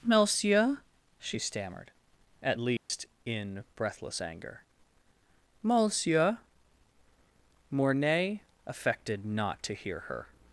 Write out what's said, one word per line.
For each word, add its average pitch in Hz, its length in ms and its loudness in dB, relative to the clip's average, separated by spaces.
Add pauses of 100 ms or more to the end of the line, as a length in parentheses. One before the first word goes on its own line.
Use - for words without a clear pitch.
"Monsieur," 214 720 6 (420)
she - 200 -6
stammered 90 520 -8 (520)
at 123 160 0
least 117 500 -4 (180)
in 101 380 -6 (120)
breathless - 460 -6
anger 85 400 -10 (1000)
"monsieur" 214 760 2 (1300)
Mornay 147 680 2 (260)
affected 113 580 -4
not 107 380 -2
to 110 100 -8
hear 98 280 -8
her. - 280 -10 (240)